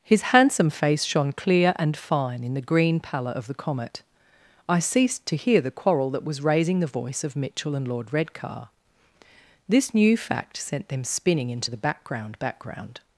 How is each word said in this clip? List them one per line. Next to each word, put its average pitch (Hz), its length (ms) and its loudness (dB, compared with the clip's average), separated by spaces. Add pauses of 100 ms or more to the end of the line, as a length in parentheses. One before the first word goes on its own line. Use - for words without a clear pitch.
His 214 200 4
handsome 254 460 6
face 151 340 0
shone 143 280 0
clear 175 460 2
and 151 180 0
fine 127 480 -2
in 123 100 -4
the 135 80 -4
green 165 380 2
pallor 127 320 -6
of 117 160 -8
the 139 60 -8
comet. 127 480 -6 (680)
I 175 120 2
ceased 254 480 0
to - 80 -2
hear 202 260 4
the 131 100 -4
quarrel 139 400 0
that 135 120 -6
was 147 180 -6
raising 160 380 2
the 170 80 0
voice 123 360 -6
of 147 120 -8
Mitchell 143 400 -4
and 135 120 -4
Lord 117 260 -6
Redcar. 151 560 -6 (1000)
This 254 260 2
new 220 240 6
fact - 400 -6
sent - 320 -8
them 131 140 -6
spinning 143 460 0
into 120 220 -6
the 117 80 -8
background 110 640 -6
background. - 600 -10 (160)